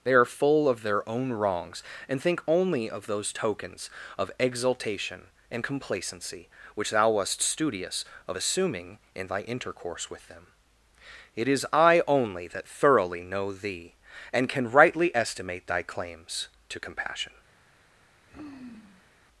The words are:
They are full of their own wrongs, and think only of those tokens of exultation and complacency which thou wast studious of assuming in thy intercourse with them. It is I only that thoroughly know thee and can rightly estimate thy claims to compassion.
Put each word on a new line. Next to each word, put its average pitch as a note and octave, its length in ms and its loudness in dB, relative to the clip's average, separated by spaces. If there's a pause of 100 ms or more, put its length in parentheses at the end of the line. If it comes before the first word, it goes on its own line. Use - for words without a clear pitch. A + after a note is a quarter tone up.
They B2+ 100 2
are B2 120 8
full D3 420 4
of A2+ 160 0
their G#2 240 0
own B2 260 -4
wrongs, F#2 500 -2 (260)
and C3 120 -2
think F3 260 0
only D#3+ 420 2
of - 160 -10
those G#2 280 -4
tokens - 580 -4 (280)
of G2 220 -4
exultation A#2+ 880 -2 (240)
and A#2 140 -6
complacency F#2+ 880 -8 (260)
which G#2 160 -4
thou A2 180 6
wast G#2 320 0
studious G2+ 640 -2 (240)
of F#2 100 -4
assuming G2+ 640 -2 (160)
in F#2+ 140 -8
thy F#2+ 140 -2
intercourse F#2 680 -8
with - 180 -14
them. E2+ 200 -20 (840)
It A#2 140 0
is C3+ 240 2
I E3+ 340 8
only G#2 420 2
that - 200 -10
thoroughly F#2 540 4
know G2 320 -4
thee F#2 420 -8 (360)
and B2 180 2
can A#2+ 220 -2
rightly E3 440 8
estimate F#2 500 -2
thy F2+ 160 0
claims E2+ 640 -8 (220)
to - 100 -10
compassion. - 560 -8 (2000)